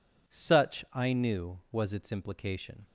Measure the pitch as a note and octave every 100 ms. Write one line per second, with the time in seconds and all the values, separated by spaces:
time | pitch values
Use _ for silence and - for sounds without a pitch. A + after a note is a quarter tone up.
0 | _ _ _ - - D#3+ C3 - - B2+
1 | B2+ B2+ A#2+ G2 F2 F2+ _ A2 G#2 G2+
2 | - G2+ G2+ G2 G2+ F#2+ - - G2+